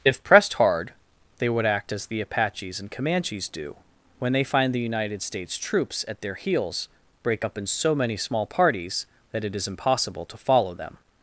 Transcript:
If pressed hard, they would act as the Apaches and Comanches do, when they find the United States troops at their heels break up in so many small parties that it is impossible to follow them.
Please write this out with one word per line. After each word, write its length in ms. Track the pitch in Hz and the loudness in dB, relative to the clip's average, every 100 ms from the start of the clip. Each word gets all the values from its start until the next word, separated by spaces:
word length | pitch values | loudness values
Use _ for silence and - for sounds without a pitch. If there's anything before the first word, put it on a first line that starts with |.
If 200 | 135 127 | 2 0
pressed 300 | - 202 - | 8 8 8
hard, 380 | - 107 85 87 - _ _ _ _ | 2 4 4 -4 -12 _ _ _ _
they 80 | 120 | 0
would 180 | 117 | 2
act 260 | 110 101 - | 2 0 -2
as 160 | 104 - | -8 -4
the 140 | 110 | -6
Apaches 580 | 101 - 107 - 95 90 | -4 0 -2 -2 -10 -8
and 100 | 101 | -10
Comanches 580 | - 143 180 170 104 - | -4 -2 0 -2 -8 -8
do, 280 | 80 73 - _ _ _ _ | -8 -10 -12 _ _ _ _
when 160 | 123 | 0
they 100 | 135 | 0
find 300 | 135 139 131 | 2 2 2
the 140 | 123 117 | 0 -2
United 340 | 113 107 101 | -2 -4 -6
States 380 | - 101 90 - | -6 -8 -8 -8
troops 440 | - 202 127 - - | -2 0 0 -4 -8
at 140 | 107 | -6
their 120 | 202 | -8
heels 540 | 190 196 170 90 - - _ _ _ | -6 -2 -2 -2 -6 -10 _ _ _
break 240 | 120 110 | -2 0
up 140 | 107 - | -2 -4
in 100 | 98 | -6
so 300 | - 160 151 | 0 2 2
many 180 | 120 | 0
small 320 | 104 - 113 104 | -2 -2 -2 -2
parties 600 | - 180 104 87 - - _ _ | 2 2 2 -6 -8 -10 _ _
that 100 | 113 | -4
it 140 | 104 101 | -4 -4
is 100 | 98 | -6
impossible 580 | 95 131 131 - 87 87 | -2 0 2 0 -6 -12
to 100 | - | -6
follow 360 | - 131 95 | 4 4 4
them. 260 | 87 80 - _ _ | -6 -12 -14 _ _